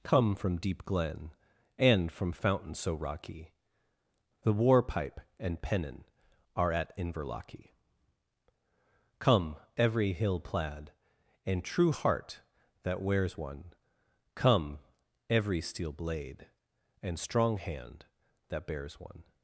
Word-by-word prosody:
Come 115 -8 +5
from 95 -3 -1
deep 90 +2 -4
glen, 80 -4 -3 0.5
and 110 -11 +6
From 90 +1 -3
fountain - - -1
so - - -2
rocky, 80 +1 -8 0.9
The 110 - +4
war 125 +4 +7
pipe 120 - -5 0.2
and 85 -2 -4
pennon 80 - -3 0.5
Are 90 -1 +3
at 85 -1 -2
Inverlochy. 85 -6 -7 1.5
Come 80 -3 +4 0.2
every 115 -4 +3
hill 95 -2 0
plaid, 75 -1 -5 0.5
and 95 -1 -1
True 175 - +4
heart - - -1 0.4
that 90 0 -2
wears 95 -1 +1
one, 70 +5 -10 0.6
Come 80 - +4 0.5
every 105 -7 +2
steel 85 -1 -5
blade, 80 -2 -7 0.5
and 85 -2 -5
Strong 115 -2 +2
hand 75 -9 -10 0.4
that - - -6
bears 75 -1 -7
one. - - -17
90 Hz, 115 wpm, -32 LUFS, 80-105 Hz, 1.5 s, war